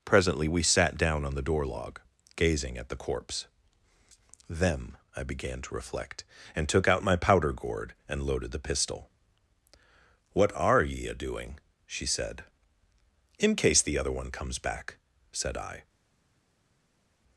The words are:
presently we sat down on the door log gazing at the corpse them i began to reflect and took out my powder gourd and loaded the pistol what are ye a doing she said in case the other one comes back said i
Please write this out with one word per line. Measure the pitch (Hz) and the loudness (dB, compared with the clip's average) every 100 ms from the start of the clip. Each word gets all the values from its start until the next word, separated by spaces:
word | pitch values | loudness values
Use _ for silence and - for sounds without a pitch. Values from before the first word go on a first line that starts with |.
presently | - 107 90 69 78 | 6 4 4 0 0
we | 87 | 2
sat | 85 - 82 78 | 4 4 2 2
down | 82 76 | 0 2
on | 71 | -2
the | 69 | -4
door | 69 78 | -2 -2
log | 67 57 - - _ _ _ | -2 -6 -10 -14 _ _ _
gazing | - 82 76 67 60 | 0 2 2 -2 -8
at | 58 | -10
the | |
corpse | - - 60 - - - _ _ _ _ _ _ - _ - - | -8 -4 -6 -4 -10 -10 _ _ _ _ _ _ -20 _ -20 -10
them | 82 90 71 58 - _ | 2 2 2 -6 -14 _
i | - | -8
began | 65 65 69 64 | -6 -6 -6 -8
to | - | -8
reflect | 57 - 60 55 - - - - | -10 -6 -8 -8 -12 -16 -20 -8
and | - 76 | -4 2
took | 95 95 | 4 4
out | 92 | 2
my | 98 | 4
powder | 87 - 95 76 | 2 6 6 4
gourd | 62 62 53 57 - - | -2 -6 -6 -8 -14 -8
and | 69 | -4
loaded | 69 64 55 | -2 -2 -4
the | 67 - | -8 -4
pistol | 69 - 50 - _ _ _ _ _ _ _ _ _ _ _ _ | -2 -2 -4 -12 _ _ _ _ _ _ _ _ _ _ _ _
what | 87 101 | 2 2
are | - 92 123 | 4 4 4
ye | 73 65 60 | 4 -2 -8
a | |
doing | 60 67 57 58 - _ _ | -8 -6 -6 -10 -16 _ _
she | _ - 64 | _ -8 -4
said | - 55 - - _ _ _ _ _ _ _ _ _ | -2 -4 -8 -18 _ _ _ _ _ _ _ _ _
in | 214 | 2
case | 214 92 76 | 6 6 6
the | - 71 | 4 0
other | 67 | 0
one | 65 64 | -2 -6
comes | - 65 64 | -8 -8 -6
back | 62 58 - - _ _ _ | -6 -6 -12 -20 _ _ _
said | - 67 53 | -6 -6 -6
i | 50 50 _ _ _ _ _ _ _ _ _ _ _ _ _ _ _ | -10 -14 _ _ _ _ _ _ _ _ _ _ _ _ _ _ _